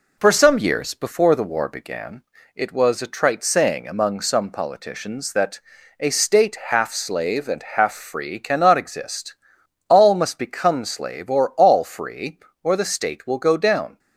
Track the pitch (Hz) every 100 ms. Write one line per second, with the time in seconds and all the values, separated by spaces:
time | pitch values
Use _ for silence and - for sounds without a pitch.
0 | _ _ 208 202 294 269 101 60 - -
1 | 131 - 175 143 95 78 69 - - 60
2 | 53 123 _ _ _ - 127 127 123 117
3 | 123 - 147 110 - 180 135 71 62 101
4 | 107 98 - 120 101 - 78 67 - -
5 | 104 123 139 104 98 - _ - _ _
6 | 147 - - 208 220 - - 117 113 -
7 | - 90 85 123 143 80 - - 107 -
8 | - 78 71 104 - 143 180 156 101 -
9 | - - - _ _ _ _ _ _ 180
10 | 214 190 160 - 120 - 180 147 110 -
11 | 64 65 92 135 131 - 185 104 - -
12 | 73 - 123 - _ _ 160 185 190 -
13 | 82 - - 131 160 160 208 180 80 _
14 | _